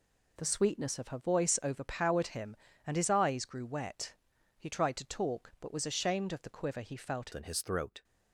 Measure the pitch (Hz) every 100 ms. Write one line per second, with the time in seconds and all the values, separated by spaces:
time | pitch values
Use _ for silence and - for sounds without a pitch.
0 | _ _ _ - 160 - 208 - 139 -
1 | 123 127 175 180 170 - 139 139 135 -
2 | 170 170 170 117 104 107 - _ - 151
3 | 175 202 175 131 - 127 120 147 117 -
4 | - - _ _ _ _ 156 - 156 131
5 | 135 - 170 120 - - - 151 151 -
6 | 180 190 196 165 - - 147 123 110 131
7 | - 127 - 73 80 80 - 90 71 -
8 | _ _ _